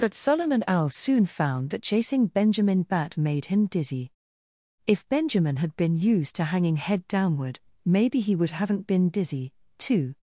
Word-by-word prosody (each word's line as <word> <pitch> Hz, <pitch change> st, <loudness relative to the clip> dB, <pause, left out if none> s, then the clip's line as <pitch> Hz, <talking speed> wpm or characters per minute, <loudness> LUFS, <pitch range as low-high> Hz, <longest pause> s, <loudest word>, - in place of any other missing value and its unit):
But 225 Hz, -4 st, +1 dB
Solomon 290 Hz, -5 st, +2 dB
Owl 170 Hz, -5 st, +2 dB
soon 225 Hz, -, +3 dB
found 140 Hz, -6 st, -3 dB
that -, -, -7 dB
chasing 230 Hz, +2 st, +2 dB
Benjamin 200 Hz, -1 st, +2 dB
Bat 165 Hz, -3 st, -3 dB
made 150 Hz, -2 st, -1 dB
him 205 Hz, +4 st, +2 dB
dizzy. 135 Hz, -8 st, -5 dB, 0.7 s
If 210 Hz, -4 st, +1 dB
Benjamin 260 Hz, -, +1 dB
had 160 Hz, +2 st, -3 dB
been 165 Hz, -2 st, +1 dB
used 180 Hz, -5 st, +1 dB
to 170 Hz, -, 0 dB
hanging 170 Hz, 0 st, +1 dB
head 185 Hz, +5 st, -2 dB
downward, 155 Hz, -10 st, -1 dB, 0.3 s
maybe 220 Hz, +9 st, +3 dB
he 205 Hz, -3 st, 0 dB
would 170 Hz, -1 st, 0 dB
haven't 200 Hz, +3 st, -2 dB
been 185 Hz, -3 st, +3 dB
dizzy, 145 Hz, -8 st, -4 dB, 0.2 s
too. 160 Hz, -, -1 dB
185 Hz, 165 wpm, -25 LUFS, 155-210 Hz, 0.7 s, soon